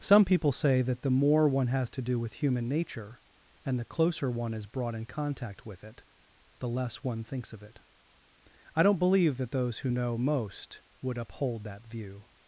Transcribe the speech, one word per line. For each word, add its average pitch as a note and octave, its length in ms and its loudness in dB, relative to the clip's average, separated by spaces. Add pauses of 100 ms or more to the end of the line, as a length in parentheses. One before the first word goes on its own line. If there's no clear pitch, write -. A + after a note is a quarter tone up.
"Some G#3 220 8
people D#3+ 260 4
say C3 300 2
that B2 220 -2
the C3+ 80 2
more D3 360 4
one C3+ 200 2
has B2+ 240 0
to - 100 -6
do B2 180 -2
with A#2 220 -6
human B2+ 260 0
nature, A#2+ 540 -6 (420)
and B2+ 160 -2
the A#2+ 60 -6
closer D#3+ 460 0
one A#2 200 -2
is A2 140 -6
brought A#2 300 -4
in A2 100 -6
contact C3+ 580 -6
with G2+ 200 -12
it, A2 180 -18 (560)
the B2+ 100 -6
less B2 360 -4
one A2+ 200 -4
thinks B2+ 300 -8
of G#2 80 -14
it. G#2 200 -18 (960)
I D#3+ 60 4
don't F#3+ 160 6
believe F3 400 4
that B2+ 140 -4
those B2 280 0
who B2+ 120 0
know B2 280 0
most B2 600 -2 (220)
would B2+ 160 -4
uphold A#2 480 -6
that G#2 200 -10
view. G2+ 420 -10 (220)